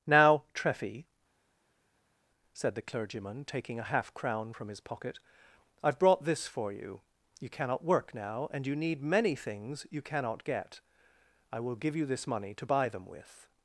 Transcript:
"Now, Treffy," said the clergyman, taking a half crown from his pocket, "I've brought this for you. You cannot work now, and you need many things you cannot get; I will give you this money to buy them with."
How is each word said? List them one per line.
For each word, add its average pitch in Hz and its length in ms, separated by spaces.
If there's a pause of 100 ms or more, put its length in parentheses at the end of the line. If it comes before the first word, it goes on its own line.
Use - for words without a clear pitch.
"Now, 151 360 (100)
Treffy," 120 520 (1500)
said 107 220
the 113 60
clergyman, 107 640
taking 120 340
a 113 40
half 123 300
crown 110 400
from 110 140
his 104 140
pocket, - 380 (640)
"I've 143 160
brought 185 260
this 156 220
for 104 260
you. 98 280 (380)
You 131 100
cannot 131 340
work 165 300
now, 110 380
and 139 160
you 143 80
need 156 260
many 175 340
things 113 540
you 147 120
cannot 131 420
get; - 380 (720)
I 113 80
will 123 160
give 147 200
you 160 100
this 131 220
money 104 280
to - 100
buy 131 260
them 95 160
with." - 420 (160)